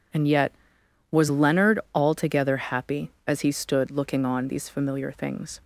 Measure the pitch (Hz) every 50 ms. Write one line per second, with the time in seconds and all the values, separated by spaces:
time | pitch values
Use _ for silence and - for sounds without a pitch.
0 | _ _ - 156 147 147 147 143 139 - _ _ _ _ _ _ _ _ _ _
1 | _ _ - 156 156 147 143 143 147 147 160 185 196 214 220 - - _ - 156
2 | 143 151 160 - - 151 - 143 139 135 135 131 - - 131 127 - - 139 147
3 | 156 - _ _ _ - 147 - - 143 143 - - - 143 135 131 - 143 143
4 | 139 - - 135 135 127 127 127 127 135 135 - - - - 143 143 139 135 139
5 | 135 139 139 - 143 139 131 - - - - - _